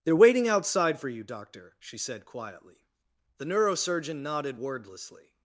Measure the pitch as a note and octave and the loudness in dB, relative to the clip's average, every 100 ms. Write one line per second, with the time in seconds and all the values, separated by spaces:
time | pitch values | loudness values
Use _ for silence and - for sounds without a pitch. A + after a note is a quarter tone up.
0 | - D#3+ A#3 B3+ A#3 G#3 - G3 E3 D3+ | 2 8 8 8 2 2 2 0 0 -2
1 | C#3 A#2 G#2 A2+ G#2 G2 F2+ _ - A#2 | -8 -10 -12 -14 -14 -20 -20 _ -18 -10
2 | - A2+ - B2 A2 E2+ F2+ F2 _ _ | -10 -10 -12 -12 -12 -14 -20 _ _ _
3 | _ _ _ _ C#3+ G3+ G#3+ E3+ F3+ E3+ | _ _ _ _ -4 0 2 0 -2 -2
4 | D3 D3+ C#3+ D3+ C#3 A#2+ C3+ C3 G2+ F#2 | -4 -8 -4 -4 -4 -6 -8 -8 -12 -18
5 | - E2 C#2+ _ | -18 -20 _ _